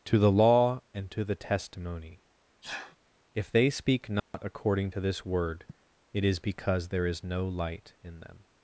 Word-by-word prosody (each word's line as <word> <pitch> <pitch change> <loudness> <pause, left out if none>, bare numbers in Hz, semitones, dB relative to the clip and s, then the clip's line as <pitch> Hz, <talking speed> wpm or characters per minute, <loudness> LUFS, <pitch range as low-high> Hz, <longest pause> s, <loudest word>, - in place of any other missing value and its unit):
"To 115 - +4
the 105 -1 +7
law 120 +4 +7
and 100 -3 -8
to 110 - -3
the 100 -1 -2
testimony: 85 0 -6 1.1
if 105 - -4
they 120 +4 +6
speak 130 -2 0
not 100 -1 -5
according 100 -2 -1
to 95 +1 -6
this 95 -1 -2
word, 85 -3 -2 0.5
it 100 -1 -1
is 95 -3 +3
because 95 -2 -2
there 90 -2 0
is 85 0 -3
no 90 0 -3
light 85 -3 -6
in 85 -1 -16
them." - - -20
95 Hz, 165 wpm, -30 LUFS, 90-105 Hz, 1.1 s, the